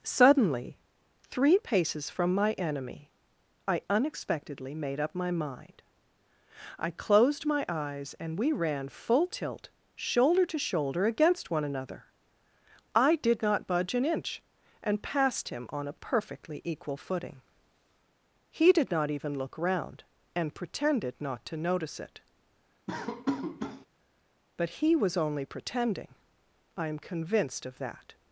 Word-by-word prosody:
Suddenly, 245 Hz, -, +6 dB, 0.5 s
three 290 Hz, +9 st, +6 dB
paces 160 Hz, -, 0 dB
from 180 Hz, 0 st, +1 dB
my 205 Hz, +3 st, +3 dB
enemy, 145 Hz, -5 st, -5 dB, 0.6 s
I -, -, +1 dB
unexpectedly 155 Hz, -, -2 dB
made 145 Hz, -2 st, -4 dB
up 150 Hz, +1 st, -2 dB
my 180 Hz, 0 st, -2 dB
mind 150 Hz, -7 st, -6 dB, 0.9 s
I 170 Hz, -, -2 dB
closed 235 Hz, -, +4 dB
my 295 Hz, -1 st, +2 dB
eyes, 145 Hz, -4 st, -4 dB
and 160 Hz, 0 st, -5 dB
we 255 Hz, +9 st, +2 dB
ran 150 Hz, -, -1 dB
full 250 Hz, -, +2 dB
tilt, 360 Hz, -, -6 dB, 0.3 s
shoulder 330 Hz, +10 st, +4 dB
to 320 Hz, -3 st, -4 dB
shoulder, 170 Hz, -, 0 dB
against 315 Hz, +11 st, +3 dB
one 155 Hz, -3 st, 0 dB
another! 135 Hz, -2 st, -6 dB, 0.9 s
I 270 Hz, +9 st, +7 dB
did 235 Hz, -7 st, +1 dB
not 210 Hz, -1 st, +1 dB
budge 180 Hz, +2 st, 0 dB
an 250 Hz, +2 st, +2 dB
inch 330 Hz, +2 st, -2 dB, 0.4 s
and 210 Hz, 0 st, 0 dB
passed 270 Hz, -2 st, +1 dB
him 120 Hz, 0 st, -8 dB
on 145 Hz, -1 st, -5 dB
a 145 Hz, -, -6 dB
perfectly 205 Hz, -, -4 dB
equal 150 Hz, -4 st, -5 dB
footing! 175 Hz, -4 st, -6 dB, 1.1 s
He 335 Hz, +3 st, +8 dB
did 320 Hz, -, +2 dB
not 155 Hz, -4 st, +1 dB
even 145 Hz, -1 st, -3 dB
look 135 Hz, +3 st, -6 dB
round 180 Hz, +1 st, -2 dB, 0.3 s
and 165 Hz, -4 st, -2 dB
pretended 250 Hz, -, -1 dB
not 135 Hz, -4 st, -6 dB
to 160 Hz, -, -7 dB
notice 170 Hz, 0 st, -2 dB
it; -, -, -13 dB, 2.3 s
but 170 Hz, -, -3 dB
he 320 Hz, +2 st, +5 dB
was 195 Hz, -, +2 dB
only 150 Hz, -4 st, 0 dB
pretending, 240 Hz, -, -4 dB, 0.6 s
I 165 Hz, -3 st, -2 dB
am 155 Hz, 0 st, -5 dB
convinced 165 Hz, -3 st, -2 dB
of 130 Hz, 0 st, -10 dB
that. -, -, -9 dB
175 Hz, 135 wpm, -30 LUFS, 150-245 Hz, 2.3 s, He